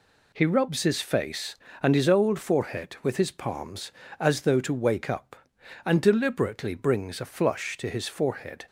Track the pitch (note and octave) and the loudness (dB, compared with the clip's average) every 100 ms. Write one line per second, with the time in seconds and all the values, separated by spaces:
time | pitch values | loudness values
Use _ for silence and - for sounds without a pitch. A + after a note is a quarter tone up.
0 | _ _ _ - D#3+ A3 C4 D3+ D#3+ - | _ _ _ 0 2 2 0 0 0 -2
1 | - B2 D2 - - - - - C#3 C#3+ | -2 -2 -2 -8 -10 -14 -20 -2 2 4
2 | C#3 F#3+ G#3+ G3 - D#3 - F2 E2+ - | 4 4 4 0 0 0 0 -8 -10 -4
3 | C#3 B2+ B2 - A#2+ D2+ D2+ G2 - - | -4 0 -2 -2 -8 -6 -10 -12 -14 -16
4 | - - D#3 C#3+ D3+ C3+ - C3 A#2 G#2+ | -20 0 0 2 2 2 2 0 2 0
5 | - G#2 _ - _ _ - - - E3+ | -2 -6 _ -20 _ _ -20 -10 2 4
6 | G#3 A3 C4+ B3 G#2+ G#2+ A2 F2 C#3 A2+ | 6 4 0 0 -2 -2 -6 -2 0 0
7 | F#2+ F2 - - D#3 - - - A2+ A#2+ | -2 -8 -12 0 0 0 -8 -8 -6 -6
8 | - - D3 - - - - | -6 -2 -2 -2 -12 -14 -16